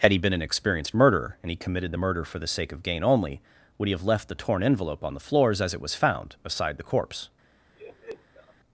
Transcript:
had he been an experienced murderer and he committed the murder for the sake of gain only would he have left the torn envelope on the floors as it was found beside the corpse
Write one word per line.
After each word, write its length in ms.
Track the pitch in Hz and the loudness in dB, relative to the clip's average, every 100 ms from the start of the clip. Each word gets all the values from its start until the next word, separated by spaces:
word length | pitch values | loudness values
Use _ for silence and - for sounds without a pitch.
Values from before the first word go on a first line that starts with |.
had 100 | 104 | 6
he 60 | 98 | 6
been 160 | 95 | 2
an 80 | 90 | 0
experienced 540 | 78 - 104 85 73 | -2 -2 0 0 -2
murderer 420 | 110 135 90 58 - | 6 6 6 -2 -8
and 80 | 85 | -8
he 80 | 85 | -6
committed 340 | - 90 87 | -4 -2 -2
the 60 | |
murder 280 | 85 95 87 | -2 0 -2
for 140 | 78 82 | -4 -6
the 100 | 80 | -6
sake 240 | - 78 | -4 -6
of 120 | 80 | -6
gain 200 | 90 85 | -4 0
only 380 | 104 131 82 69 _ _ _ - | 4 4 2 -6 _ _ _ -4
would 80 | 101 | -2
he 60 | |
have 100 | 87 | 0
left 260 | 95 107 - | 2 0 0
the 60 | |
torn 260 | 87 - 95 | -8 -2 0
envelope 420 | 113 120 85 73 | 2 2 0 -4
on 120 | 76 | -6
the 40 | 69 | -8
floors 400 | - 147 123 98 | 0 2 4 2
as 140 | 92 | -2
it 80 | 85 | -4
was 140 | - | -8
found 400 | - 151 73 50 - | 0 0 0 -8 -14
beside 340 | - - 80 73 | -10 -4 -4 -4
the 60 | |
corpse 480 | - 127 - - - _ _ _ _ _ 427 - 453 - _ - _ _ _ | -2 -2 -2 -10 -14 _ _ _ _ _ -20 -18 -16 -16 _ -20 _ _ _